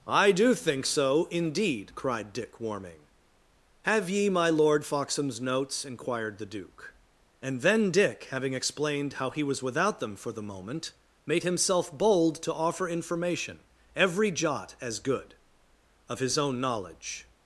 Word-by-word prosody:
"I 200 - +7
do 225 +6 +5
think 145 -8 0
so, 150 +3 +3
indeed," 170 - -1
cried 115 -7 -4
Dick, - - -9
warming. 95 -9 -9 0.8
"Have 215 -4 +2
ye 205 +1 +2
my 175 -3 +3
Lord 155 -2 +5
Foxham's 140 -4 -2
notes?" 130 +2 -2
inquired 115 -4 -6
the 110 - -8
duke. 100 - -14 0.4
And 135 -2 -5
then, 205 +2 +5
Dick, 200 +4 +3
having 135 0 -3
explained 145 +1 -1
how 130 -1 -3
he 150 +4 -3
was 140 -2 -2
without 130 - +1
them 105 - -6
for 110 +5 -8
the 110 -1 -10
moment, 105 - -9 0.3
made 160 +2 +2
himself 175 0 +2
bold 165 -6 +4
to 165 - -1
offer 165 +3 -1
information 170 - -3 0.3
every 190 +5 +4
jot 155 -2 -2
as 120 -4 -4
good, - - -4 0.7
of - - -5
his 130 0 +1
own 140 -4 0
knowledge. 110 -11 -5
145 Hz, 150 wpm, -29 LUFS, 125-170 Hz, 0.8 s, I